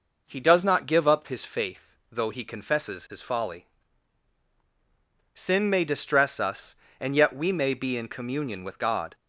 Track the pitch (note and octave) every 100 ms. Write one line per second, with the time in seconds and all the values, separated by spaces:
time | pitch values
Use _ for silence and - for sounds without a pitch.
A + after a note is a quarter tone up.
0 | _ _ _ C3+ C#3+ F3 G3 F3+ C#3 D#3+
1 | D3 D3+ - B2+ - - G2+ F#2 - _
2 | _ A2+ A2 A#2+ A2+ G#2+ - D3+ - F#2
3 | - G2+ - A#2+ G#2+ F2 _ _ _ _
4 | _ _ _ _ _ _ _ _ _ _
5 | _ _ _ - - F#3+ G#3 F#3+ D#3 C#3+
6 | - C#3+ C#3 - G2 - - - _ _
7 | C3+ C#3 D3+ C3 E3+ F3+ C3+ B2 C3 B2
8 | A2+ - A#2+ C#3 C#3+ F#2+ F#2 - A2+ G#2+
9 | E2 -